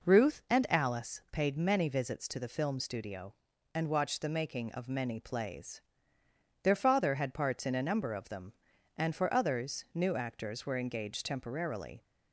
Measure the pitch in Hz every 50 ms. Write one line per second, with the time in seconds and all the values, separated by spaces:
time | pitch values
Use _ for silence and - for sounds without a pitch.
0 | - 175 190 208 254 302 - - _ _ 233 262 247 - - 220 143 127 120 117
1 | 113 - - - _ _ - 160 147 143 139 151 170 185 208 196 170 151 127 135
2 | 123 - 117 - - - - 127 123 117 - - 151 143 135 131 - - - 113
3 | 107 104 98 92 90 101 - _ _ _ _ _ _ _ _ 165 160 147 151 151
4 | 147 - - - - 151 156 160 160 151 - 123 117 113 - 127 120 123 131 135
5 | 131 123 113 110 _ - 131 117 110 98 90 71 - - - - _ _ _ _
6 | _ _ _ _ _ _ _ _ _ _ _ _ _ 190 202 - - 262 262 269
7 | 220 147 139 135 147 135 - - 147 135 123 - - 135 127 127 135 156 202 226
8 | 170 120 107 98 98 - 107 95 92 92 - _ _ _ _ _ _ _ _ -
9 | 160 165 151 - 185 - - 254 226 165 135 120 123 143 - - - _ _ 170
10 | 175 190 165 127 120 117 - - 113 104 110 - - 147 131 127 123 123 123 113
11 | 107 107 117 - - - 143 127 - 117 123 156 175 160 117 101 82 60 62 -
12 | _ _ _ _ _ _